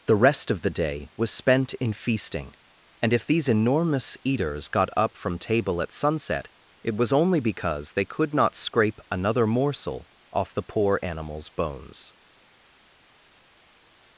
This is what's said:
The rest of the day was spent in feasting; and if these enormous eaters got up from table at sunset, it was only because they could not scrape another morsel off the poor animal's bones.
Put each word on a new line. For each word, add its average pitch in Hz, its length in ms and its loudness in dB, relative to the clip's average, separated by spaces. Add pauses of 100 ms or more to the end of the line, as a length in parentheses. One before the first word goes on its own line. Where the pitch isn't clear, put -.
The 117 80 6
rest 123 340 4
of 95 140 -2
the 98 80 0
day 73 440 -4
was 113 140 -2
spent 131 460 2
in 113 180 -2
feasting; 82 600 -4 (480)
and 117 100 2
if 117 140 0
these 151 200 2
enormous 131 760 2
eaters 82 440 -2
got 95 300 2
up 110 180 0
from 90 220 -4
table 98 420 0
at 85 120 -4
sunset, 147 580 0 (340)
it 110 140 -2
was 117 160 2
only 170 260 4
because 87 540 -2
they 98 120 0
could 156 280 -2
not 135 220 2
scrape - 440 0 (120)
another 107 340 2
morsel 113 640 -2 (260)
off - 220 -4
the 101 80 -2
poor 101 400 0
animal's 78 480 -8
bones. 71 640 -6 (2000)